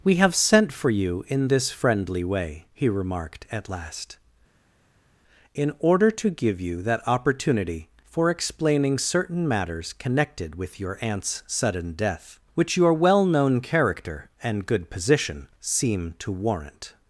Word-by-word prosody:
"We 190 -1 +5
have 190 0 +5
sent 215 -2 +6
for - - 0
you 95 -4 -1
in 135 0 0
this 135 -1 +3
friendly 95 -10 0
way," 90 -4 -4
he 135 -4 0
remarked, 90 -5 -5
at - - -7
last, - - -10 1.4
"in 145 +1 -1
order 185 +7 +6
to 215 0 -1
give 110 - -2
you 90 0 -6
that 115 0 -1
opportunity 110 - 0 0.2
for 165 0 +1
explaining 145 -5 +1
certain 175 +4 0
matters 85 - -3
connected 125 - -2
with 95 0 -9
your 95 0 -7
aunt's 105 -5 -3
sudden 85 -2 -2
death 100 0 -4 0.2
which 170 +1 +2
your 175 -2 +6
well 185 +5 +6
known 140 -8 +3
character 155 0 -1
and 105 -5 -4
good 85 -1 -2
position 95 - 0
seem 85 -7 0
to - - -8
warrant. 95 -6 -5
115 Hz, 145 wpm, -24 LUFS, 90-155 Hz, 1.4 s, sent